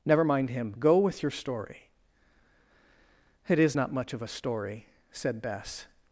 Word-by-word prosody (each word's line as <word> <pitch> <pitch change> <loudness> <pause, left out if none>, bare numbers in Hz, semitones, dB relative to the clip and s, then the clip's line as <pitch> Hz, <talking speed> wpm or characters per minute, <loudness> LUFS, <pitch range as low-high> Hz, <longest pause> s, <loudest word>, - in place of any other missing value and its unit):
Never 155 +1 +6
mind 140 -4 +2
him. 120 -4 -5
Go 155 +7 +7
with 195 -3 +2
your 145 -2 -1
story." 130 -4 -8 1.6
"It 175 - +4
is 155 -2 +5
not 135 -3 0
much 130 0 -4
of 120 - -7
a 115 - -7
story," 105 -3 -6 0.2
said - - -4
Bess. - - -7
135 Hz, 155 wpm, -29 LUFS, 120-155 Hz, 1.6 s, Go